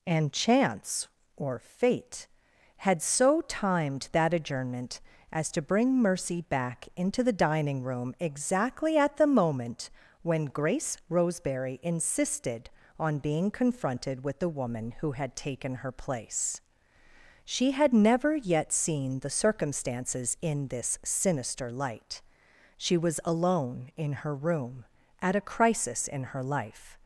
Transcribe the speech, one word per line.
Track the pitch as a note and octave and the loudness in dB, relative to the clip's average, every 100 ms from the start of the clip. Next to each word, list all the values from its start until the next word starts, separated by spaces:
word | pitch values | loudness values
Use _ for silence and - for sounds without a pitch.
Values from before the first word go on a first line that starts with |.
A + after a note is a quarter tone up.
| - | 2
And | D#3+ D3+ | 2 2
Chance, | - - B3+ F#3+ G2+ - - - _ _ - | 0 4 6 4 0 -6 -6 -8 _ _ -8
or | C#3+ A#2+ | -6 -6
Fate, | - - B3 D#3 - - - _ _ _ _ _ | -10 2 2 2 -4 -16 -16 _ _ _ _ _
had | G3 E3+ | 0 2
so | - - C4 D#4+ | 0 4 6 4
timed | - - G3+ F3+ D3 C3+ - | 0 -2 0 2 0 -2 0
that | E3 D#3+ | 2 4
adjournment | E3+ D3 C3+ B2+ B2 B2 - - _ _ | 2 0 -4 -4 -6 -8 -12 -16 _ _
as | D#3+ D#3 | -4 -2
to | - | -4
bring | C#3+ G3 B3+ C4 | 0 2 4 4
Mercy | G#3+ F#3 - F3 | 4 2 -2 -4
back | D#3+ C3+ B2 A#2+ - | -2 -2 -2 -6 -14
into | - F3+ A3+ | -2 -2 2
the | B3 | 0
dining | F#3+ E3 D#3 D3 C3+ | 4 2 2 0 -2
room | B2+ B2 B2 - | -4 -4 -4 -4
exactly | E3+ C#3+ - F#3+ A#3 - D#4 D#4 | -6 -4 -2 0 0 -2 2 4
at | C#4+ D4+ | 2 4
the | D4+ | 4
moment | B3+ E3+ C3 A#2+ A2+ - - - _ | 6 4 0 -6 -10 -14 -16 -20 _
when | E3 D#3+ | -2 0
Grace | D3 - D3+ C#4 - - _ | 0 -2 0 0 -2 -8 _
Roseberry | E3+ F3 E3+ C#3+ C3 C3 C3 | 2 2 0 -4 -4 -6 -4
insisted | E3+ E3 - - D4 - C#3 A#2 - - _ - | -4 -2 0 0 0 -2 -4 -6 -12 -20 _ -4
on | D#3 D3+ | -2 0
being | D3 D3+ G3 | -2 0 -2
confronted | - B3 A#3+ C#3+ B2 - C3 | 2 0 0 -4 -4 -6 -4
with | C#3 - | -6 -2
the | F3+ | -4
woman | D3 B2 A#2 A2+ - | -2 -4 -4 -6 -4
who | D#3 | -6
had | C3 C3+ - | -4 -6 -6
taken | D3 C3 C3+ B2+ | -8 -6 -6 -6
her | C3+ | -8
place. | - - B2 G2+ - - - _ _ _ _ - - - - | -8 -6 -8 -6 -6 -6 -6 _ _ _ _ -20 -20 -20 -20
She | - - B3+ | -8 0 0
had | C4+ D4 | 4 4
never | A#3 G#3 B3 D4 | 8 6 6 2
yet | D#4 G3+ D#3+ - | 0 2 0 2
seen | - - D3+ C3 C3 | -2 0 -2 -2 -4
the | C#3+ | -4
circumstances | - G#3+ G#3+ D3 C3+ - A#2+ B2+ C3 B2 - | 0 0 2 -2 -2 -4 -4 -6 -4 -4 -4
in | E3 C#3+ C3+ | -2 -2 -4
this | B2 - - | -4 -4 -6
sinister | - - G3 D3+ - - B2 | -4 0 2 0 -2 -6 -8
light. | B2 C#3 A2 _ - - _ _ _ _ _ | -4 -4 -6 _ -16 -16 _ _ _ _ _
She | - F3 | 0 2
was | E3+ D3+ | 2 0
alone | - E3 F3 F3+ B2 B2+ B2+ - | -2 2 2 2 0 -6 -12 -6
in | D3 | -4
her | C#3 D3+ | -2 -4
room, | C#3+ D#3 E3 A#2+ B2+ - _ _ _ | -2 0 -2 -2 -10 -18 _ _ _
at | F#3 | 0
a | G3 | 0
crisis | - - A#3 A3 - A2+ - | -2 2 2 4 -4 -6 -6
in | C#3+ | -6
her | C3 C#3 | -6 -6
life. | C3 C#3+ G#2+ - - - | -2 -4 -4 -14 -20 -20